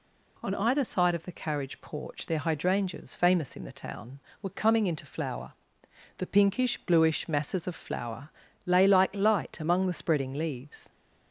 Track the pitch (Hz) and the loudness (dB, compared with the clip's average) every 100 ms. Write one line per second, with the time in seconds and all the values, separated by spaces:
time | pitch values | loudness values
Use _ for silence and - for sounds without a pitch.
0 | _ _ _ _ 220 190 220 269 254 - | _ _ _ _ -4 -2 0 0 0 2
1 | 175 170 - - - 147 135 - - 147 | 2 0 -6 -8 -4 -2 -4 -10 -8 -8
2 | 127 - - 160 165 151 180 196 190 - | -8 -10 -4 -2 0 0 0 0 -2 -6
3 | 131 - 180 185 143 - 120 - - - | -10 0 2 4 0 -8 -10 -8 -8 -8
4 | 110 135 _ - 127 - 220 226 202 156 | -10 -14 _ -10 -10 0 2 4 2 -2
5 | - - 139 120 127 _ _ _ _ - | -6 -4 -4 -4 -8 _ _ _ _ -20
6 | - - 185 202 202 - 254 - - 165 | -20 -8 2 4 4 4 -2 -2 2 4
7 | 160 156 - 151 143 180 - - - 135 | 4 2 -2 -2 0 -2 -4 -8 -6 -4
8 | 120 110 147 - - _ - 180 196 190 | -4 -6 -12 -20 -20 _ 2 4 6 6
9 | 190 202 208 196 123 - 156 180 190 170 | 4 2 2 2 -2 -4 0 2 2 -2
10 | - 151 131 139 160 123 139 - - _ | 0 0 0 -2 -2 -4 -10 -14 -14 _
11 | _ _ _ | _ _ _